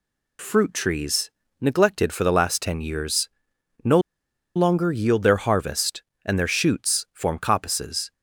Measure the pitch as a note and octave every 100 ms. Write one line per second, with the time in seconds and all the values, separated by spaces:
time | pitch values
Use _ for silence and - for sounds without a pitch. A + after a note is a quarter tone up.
0 | _ _ _ - - G#3+ G3+ - - D#2
1 | D2 - - _ _ _ C3+ D#3 G3+ -
2 | E2+ - F2+ F2+ F2 - - D#2+ D#2 D#2
3 | D2+ - - _ _ _ _ _ A#2 D#3+
4 | - _ _ _ _ F3 F3 F3 F3 B2+
5 | A2 A2+ G2+ G2+ - G2+ - - - -
6 | _ _ - F#2+ F2 - E3 G#2+ - -
7 | - - E2+ E2 - G2+ - - - -
8 | - _